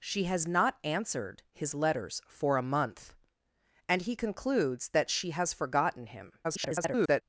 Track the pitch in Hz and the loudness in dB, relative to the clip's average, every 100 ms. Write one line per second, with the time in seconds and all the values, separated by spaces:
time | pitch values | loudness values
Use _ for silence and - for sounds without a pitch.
0 | - 202 180 185 165 175 240 - 156 165 | -4 -2 0 0 2 4 2 0 -4 -2
1 | 226 135 95 104 _ - 151 143 156 147 | -2 -4 -6 -10 _ -6 -6 2 2 2
2 | 92 - _ - 147 135 127 143 127 - | -4 -10 _ -2 2 2 2 0 0 -4
3 | - - _ _ _ _ _ _ - 180 | -20 -20 _ _ _ _ _ _ -2 -2
4 | 180 233 220 190 262 269 143 127 - 156 | -2 -4 -4 -2 0 2 2 -2 2 2
5 | - - 180 156 175 - 143 143 - - | 2 -2 -2 -2 -2 -2 0 2 2 -2
6 | 117 104 95 _ 165 - - 120 165 226 | -14 -14 -16 _ -4 -2 -2 0 0 2
7 | 185 143 | 4 4